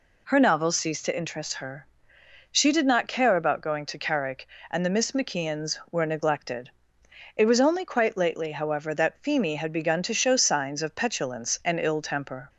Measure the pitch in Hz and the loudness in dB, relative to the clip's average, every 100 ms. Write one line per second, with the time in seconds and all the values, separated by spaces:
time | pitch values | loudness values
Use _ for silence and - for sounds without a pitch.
0 | _ _ - 277 240 156 165 170 165 151 | _ _ 0 4 6 4 2 0 -2 -4
1 | - 170 165 156 151 - 135 143 - _ | -4 -4 -6 -8 -8 -8 -10 -12 -18 _
2 | _ - - - _ - 285 311 269 233 | _ -20 -20 -20 _ 2 2 4 4 2
3 | 208 - 254 180 160 - 160 151 147 151 | 0 2 4 4 2 0 -2 -6 -6 -8
4 | - 151 135 131 - - - 170 180 202 | -2 -2 -2 -8 -16 -20 -8 -2 0 0
5 | 226 269 262 180 160 151 156 - - 170 | 0 -2 -4 -4 -4 -4 -4 -8 -4 -2
6 | 156 156 151 143 - 120 127 _ _ _ | 0 0 0 0 -4 -10 -10 _ _ _
7 | _ - - - 214 240 277 359 359 247 | _ -20 -12 2 4 6 4 2 -2 0
8 | 220 196 175 - 160 143 151 151 156 151 | 0 2 0 0 -6 -4 -2 -2 -2 0
9 | 160 - 277 294 170 151 160 160 160 165 | 0 0 0 0 0 -2 -4 -2 0 0
10 | 185 214 262 254 - 147 139 147 156 - | 0 0 2 2 4 2 -2 -4 -6 -2
11 | 240 - 139 120 117 - 175 170 156 156 | -4 -2 -4 -6 -6 -4 -2 0 0 -2
12 | - 147 135 131 139 | -4 -6 -6 -12 -12